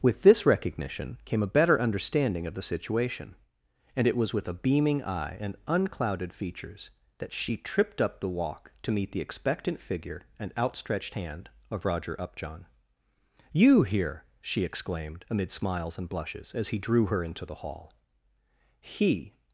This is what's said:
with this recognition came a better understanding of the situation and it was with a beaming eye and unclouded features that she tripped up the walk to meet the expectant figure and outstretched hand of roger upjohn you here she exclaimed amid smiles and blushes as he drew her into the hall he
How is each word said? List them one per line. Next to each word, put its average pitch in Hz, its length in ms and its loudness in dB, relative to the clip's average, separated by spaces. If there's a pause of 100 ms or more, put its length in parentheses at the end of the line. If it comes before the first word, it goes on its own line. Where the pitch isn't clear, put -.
with 123 220 2
this 214 240 10
recognition 80 760 0
came 107 180 0
a 101 140 0
better 165 220 6
understanding 107 680 0
of 85 80 -6
the 95 80 -4
situation - 720 -4 (600)
and 123 120 4
it 117 100 4
was 113 160 0
with 104 140 -2
a 90 60 -4
beaming 143 500 2
eye 82 360 -4
and 104 180 -6 (100)
unclouded 117 640 -2
features - 580 -10 (280)
that - 140 -10
she - 240 -4
tripped - 440 -2
up - 200 0
the 95 80 -2
walk 87 440 -6 (100)
to 117 100 -2
meet 101 180 -2
the 95 100 -4
expectant - 600 -4
figure 80 420 -6 (160)
and 104 180 -8
outstretched - 580 -4
hand 87 360 -8 (220)
of 101 140 -6
roger 87 360 -2
upjohn 78 460 -10 (840)
you 226 300 8
here 90 420 0 (160)
she - 240 -2
exclaimed 82 680 -6
amid 98 220 0
smiles 87 440 -2
and 92 120 -6
blushes - 460 -8
as 113 140 -2
he 110 100 -2
drew 113 280 4
her 90 160 0
into 82 220 -6
the - 180 -12
hall 78 300 -10 (880)
he 143 540 0 (180)